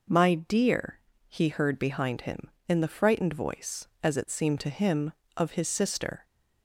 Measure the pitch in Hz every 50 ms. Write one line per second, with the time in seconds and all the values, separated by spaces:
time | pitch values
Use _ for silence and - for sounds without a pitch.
0 | _ - 185 170 180 180 175 160 165 _ 208 220 247 240 - - - - - _
1 | _ _ _ _ _ _ - - 170 156 - - 151 143 135 131 135 135 139 -
2 | 135 127 120 - - - - - - - _ _ _ - 175 165 160 156 - -
3 | - 214 226 - - 170 151 151 101 71 - - - - - - - _ _ _
4 | - 160 147 131 - - - - 160 151 147 139 - 147 139 - 208 202 160 147
5 | 147 156 - _ _ _ _ - 170 156 - - 165 - - - 202 - - -
6 | - - - - _ _ _ _ _ _ _ _